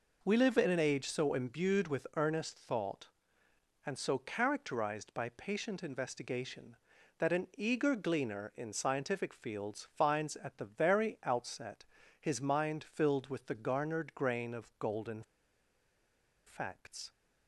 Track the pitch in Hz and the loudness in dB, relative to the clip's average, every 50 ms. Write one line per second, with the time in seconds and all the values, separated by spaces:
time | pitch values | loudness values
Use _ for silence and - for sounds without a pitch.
0 | _ _ _ _ _ 190 208 233 262 262 226 - - 180 180 170 156 151 143 139 | _ _ _ _ _ 4 6 6 6 6 6 6 4 6 4 4 4 4 4 2
1 | 131 - - - 156 143 151 139 127 123 113 147 180 190 196 202 190 160 143 123 | 0 -4 0 0 2 2 2 0 -2 -2 -4 0 2 2 4 2 2 0 -2 -4
2 | - - - 165 151 156 156 160 151 - - - - - 139 113 101 98 - _ | -4 -4 0 2 2 2 2 0 -4 -6 -12 -14 -4 -2 -2 0 0 -2 -6 _
3 | - - _ _ _ _ _ _ _ _ _ _ _ _ _ _ _ 151 135 - | -16 -20 _ _ _ _ _ _ _ _ _ _ _ _ _ _ _ -8 -6 -4
4 | - - 139 131 - - - - 240 269 294 277 _ - 139 117 107 104 107 107 | 0 0 0 0 -2 -6 0 2 2 2 2 0 _ -4 -2 -2 0 -2 -2 -6
5 | - - _ - 117 120 _ - - - 208 208 - - 196 175 - 151 131 - | -10 -8 _ -6 -6 -6 _ -10 -6 -6 -6 -4 -4 -6 -8 -8 -8 -8 -4 -4
6 | 131 - - - - - 131 123 127 - - - - 117 117 _ _ _ _ - | -6 -6 -6 -12 -6 -4 -4 -4 -4 -6 -10 -14 -16 -18 -20 _ _ _ _ -20
7 | - _ _ _ 165 165 170 180 185 - - - 208 226 254 233 - 285 277 214 | -20 _ _ _ 2 2 2 2 0 -4 -8 -4 0 0 2 2 2 2 2 2
8 | 175 175 170 151 135 113 101 101 104 110 _ - 127 110 101 - - 135 135 139 | 0 0 2 2 0 -2 -4 -6 -8 -8 _ -8 -8 -6 -6 0 0 2 2 2
9 | 139 - 190 180 - 147 - - - 120 107 101 101 104 104 - - - _ - | 0 -2 -2 -2 -2 -6 -6 -10 -8 -6 -4 -4 -4 -4 -6 -10 -16 -18 _ 2
10 | 160 147 147 151 156 151 - - - 135 _ - 120 101 107 - 156 170 196 214 | 4 4 4 2 0 -4 -6 -8 -10 -12 _ -8 -10 -10 -2 2 4 4 4 4
11 | 220 220 - _ - 151 123 123 - - - - 120 104 101 _ - _ - - | 2 -2 -4 _ 0 0 0 0 0 -6 -10 -8 -10 -10 -12 _ -20 _ -20 -20
12 | - - _ _ - 165 143 110 135 139 139 151 156 156 156 156 - - - - | -20 -20 _ _ -2 -2 -2 0 0 0 2 2 2 0 -2 -6 -8 -10 -2 2
13 | 156 147 143 135 123 - 131 120 - - 139 110 110 131 127 139 151 156 160 165 | 4 4 4 2 0 -4 -8 -8 -6 -8 -8 -4 -2 0 0 0 0 -2 -2 -4
14 | 156 135 _ - 143 127 120 120 120 117 120 117 110 - _ _ - 113 104 110 | -4 -6 _ 0 2 2 2 2 -2 -4 -6 -8 -10 -12 _ _ -2 -2 -2 -2
15 | 107 113 110 110 113 _ _ _ _ _ _ _ _ _ _ _ _ _ _ _ | -4 -6 -8 -8 -10 _ _ _ _ _ _ _ _ _ _ _ _ _ _ _
16 | _ _ _ _ _ _ _ _ _ - - - 135 98 90 _ _ - - - | _ _ _ _ _ _ _ _ _ -20 -8 -6 -6 -6 -6 _ _ -18 -14 -14
17 | - - _ _ _ _ _ _ _ | -14 -14 _ _ _ _ _ _ _